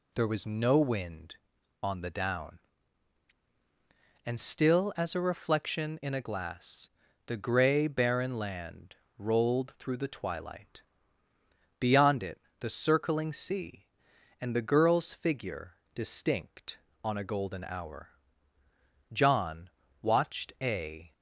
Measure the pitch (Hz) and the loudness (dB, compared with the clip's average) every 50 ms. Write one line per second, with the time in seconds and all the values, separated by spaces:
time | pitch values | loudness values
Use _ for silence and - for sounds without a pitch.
0 | _ _ _ - 117 107 110 101 - 107 107 110 117 123 135 156 151 127 120 101 | _ _ _ -2 0 0 0 -4 -4 -4 -2 0 2 4 4 4 4 2 0 -2
1 | 90 85 82 78 76 - - _ _ _ _ _ _ _ _ _ - 98 98 90 | -2 -6 -10 -14 -16 -20 -20 _ _ _ _ _ _ _ _ _ -4 -4 -4 -4
2 | 87 87 80 98 95 95 92 87 76 - 82 - _ _ _ _ _ _ _ _ | -6 -6 -4 -2 -2 -2 -2 -4 -6 -10 -14 -20 _ _ _ _ _ _ _ _
3 | _ _ _ _ _ _ _ _ _ _ _ _ _ _ _ _ _ _ _ _ | _ _ _ _ _ _ _ _ _ _ _ _ _ _ _ _ _ _ _ _
4 | _ _ _ _ _ 120 120 117 - - - - 156 156 165 180 196 208 - - | _ _ _ _ _ -6 -2 0 0 0 2 4 6 6 6 6 4 0 -2 -2
5 | 170 165 - 180 175 180 175 - - - 156 151 - - - 170 156 151 156 156 | -4 -2 -2 0 0 0 -2 -2 0 0 0 0 0 -4 -4 -4 -4 -6 -6 -8
6 | - 143 135 135 123 - 104 95 90 85 87 85 - - - - - _ _ _ | -6 -4 -4 -4 -4 -4 -6 -4 -4 -6 -8 -10 -14 -16 -16 -16 -18 _ _ _
7 | _ _ _ _ _ - 120 104 92 120 117 123 127 135 143 147 151 156 139 - | _ _ _ _ _ -8 -8 -6 -2 2 4 6 6 6 4 4 0 0 2 2
8 | 120 120 123 123 127 131 127 113 104 101 95 90 85 82 85 87 87 90 - _ | 2 2 2 0 -2 -2 -4 -4 -4 -4 -6 -8 -8 -10 -12 -14 -20 -20 -20 _
9 | _ _ _ - 101 107 110 113 117 120 123 127 131 131 - _ - 135 127 123 | _ _ _ -8 -2 2 2 4 4 4 2 0 -2 -4 -10 _ -6 -6 -4 -4
10 | 139 135 - - - 95 87 80 82 80 80 - - _ _ - _ _ _ _ | -4 -8 -8 -6 -6 -4 -4 -4 -8 -10 -14 -14 -18 _ _ -20 _ _ _ _
11 | _ _ _ _ _ _ _ _ _ _ _ _ _ _ _ _ 123 123 127 139 | _ _ _ _ _ _ _ _ _ _ _ _ _ _ _ _ 2 6 6 8
12 | 143 143 143 123 95 85 - _ _ _ _ _ - 113 - - - 160 156 156 | 8 6 4 2 -4 -8 -10 _ _ _ _ _ -6 0 0 2 4 4 2 2
13 | - - 156 156 156 160 147 - - - 196 196 - - - - _ _ _ _ | 2 -2 -2 -2 -2 -4 -4 -2 -2 -2 -2 -4 -6 -10 -14 -20 _ _ _ _
14 | _ _ _ _ _ _ _ _ 127 123 117 120 113 - 143 147 160 165 170 170 | _ _ _ _ _ _ _ _ -6 -2 -2 -2 0 4 4 6 6 6 4 4
15 | 165 - - - - 170 151 113 - 92 76 - - 92 _ _ _ _ _ - | 2 -2 -6 -2 0 0 0 0 -4 -8 -8 -8 -10 -14 _ _ _ _ _ -6
16 | 110 - - - - 165 135 92 76 - _ - _ - - _ _ _ _ _ | -4 -4 -4 -2 0 0 0 0 -4 -12 _ -14 _ -12 -14 _ _ _ _ _
17 | - 110 104 101 101 95 110 101 98 95 98 92 90 - 90 90 87 78 73 71 | -4 -4 -2 -2 -4 -2 -2 -2 -2 -2 -4 -8 -8 -8 -8 -8 -8 -10 -12 -14
18 | - - _ _ _ _ _ _ _ _ _ _ _ _ _ _ _ _ _ _ | -16 -18 _ _ _ _ _ _ _ _ _ _ _ _ _ _ _ _ _ _
19 | _ _ 113 - 143 139 139 113 92 80 78 82 92 95 _ _ _ _ _ _ | _ _ -2 2 4 4 4 2 0 -4 -6 -10 -14 -20 _ _ _ _ _ _
20 | - 107 110 123 151 - - - - - - _ 131 127 110 92 80 76 80 80 | 0 2 2 2 2 0 -6 -10 -10 -10 -8 _ -2 -2 -2 -2 -4 -6 -10 -12
21 | 85 82 _ _ | -16 -20 _ _